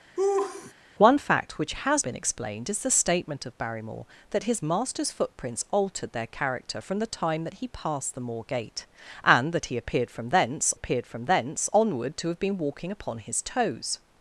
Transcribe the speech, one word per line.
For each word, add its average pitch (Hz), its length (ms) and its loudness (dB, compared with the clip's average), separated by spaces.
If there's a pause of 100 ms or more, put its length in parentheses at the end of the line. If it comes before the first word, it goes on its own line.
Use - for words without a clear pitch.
(960)
One 247 220 8
fact - 400 0
which 156 140 -4
has 285 320 0
been - 140 -6
explained 113 520 -6
is 208 100 -4
the 262 120 -2
statement 170 560 2
of 120 100 -14
Barrymore 113 480 -6 (260)
that 202 120 0
his 233 180 0
master's 202 520 -2
footprints - 580 -4
altered 196 400 0
their 113 160 -4
character - 540 -4
from 190 180 -4
the 220 80 0
time 160 380 -2
that 175 140 -8
he 254 100 -8
passed - 460 -6
the 127 60 -8
moor 117 220 -6
gate, - 440 -6 (360)
and 151 300 6
that 165 140 0
he 123 100 -4
appeared 123 340 0
from 120 200 -8
thence 156 440 2
appeared - 340 -2
from 120 200 -8
thence 156 460 0
onward 156 440 4
to 165 120 -2
have 170 100 -4
been 196 180 0
walking 170 340 -4
upon 120 280 -6
his - 240 -4
toes. - 560 -2 (220)